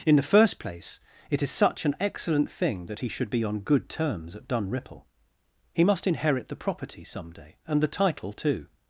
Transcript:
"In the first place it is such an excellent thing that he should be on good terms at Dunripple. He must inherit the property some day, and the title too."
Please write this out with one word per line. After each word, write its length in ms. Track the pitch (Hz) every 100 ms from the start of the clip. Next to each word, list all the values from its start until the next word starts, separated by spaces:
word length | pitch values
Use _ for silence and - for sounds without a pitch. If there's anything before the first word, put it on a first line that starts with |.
"In 100 | -
the 80 | 151
first 360 | 143 208 220 -
place 400 | 98 87 - - _ - -
it 140 | 143
is 100 | 139
such 340 | - 202 - 147
an 100 | -
excellent 500 | 202 - - 151 143
thing 360 | - 165 95 87
that 140 | 104
he 100 | 120
should 240 | - 110
be 140 | 120
on 160 | 107 104
good 300 | 101 143 -
terms 460 | - 160 92 80 87
at 120 | -
Dunripple. 580 | 120 98 127 - 73 _ _ _ _ _ _ _
He 100 | -
must 240 | 180 190 196
inherit 400 | 147 156 131 -
the 80 | 143
property 480 | - 180 - -
some 280 | 85 - 82
day, 240 | 80 73 _ -
and 160 | 151
the 60 | 147
title 440 | - 196 147 190
too." 360 | - 151 98 76 _